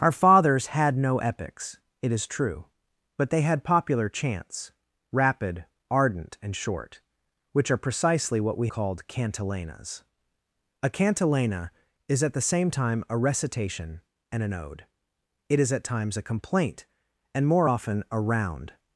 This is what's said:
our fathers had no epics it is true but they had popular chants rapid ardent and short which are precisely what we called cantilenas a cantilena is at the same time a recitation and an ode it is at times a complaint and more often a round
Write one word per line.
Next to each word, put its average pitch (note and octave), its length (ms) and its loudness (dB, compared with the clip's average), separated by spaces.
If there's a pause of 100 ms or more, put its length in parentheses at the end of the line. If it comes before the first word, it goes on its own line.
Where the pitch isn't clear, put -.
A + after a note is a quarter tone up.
our D#3 100 4
fathers D#3+ 560 6
had D3 300 2
no C3 220 2
epics - 580 -6 (240)
it B2 100 0
is A2+ 140 -2
true F2+ 400 -4 (520)
but C#3 120 0
they D#3+ 140 2
had D#3 200 0
popular C#3+ 460 2
chants - 640 -6 (400)
rapid G#2+ 540 0 (260)
ardent A#2+ 500 0
and G#2 140 -6
short - 460 -6 (500)
which C#3+ 180 0
are B2+ 80 2
precisely C#3+ 640 0
what G#2+ 180 0
we A2+ 120 0
called G2 400 -4
cantilenas G2 960 -6 (800)
a C3+ 60 0
cantilena C#3 840 0 (380)
is C#3 140 2
at D3 100 0
the C3+ 80 -2
same F3+ 300 0
time A#2 400 0
a A#2 80 0
recitation G#2 840 -2 (320)
and A2+ 100 -2
an G2+ 120 -2
ode D2+ 320 -10 (640)
it C#3+ 100 4
is B2+ 100 2
at B2+ 140 -2
times G#2+ 320 -2
a G#2 60 -4
complaint A#2 640 -2 (480)
and C#3 120 2
more D#3+ 220 4
often A2 460 0
a A2 80 0
round G#2 540 -2 (220)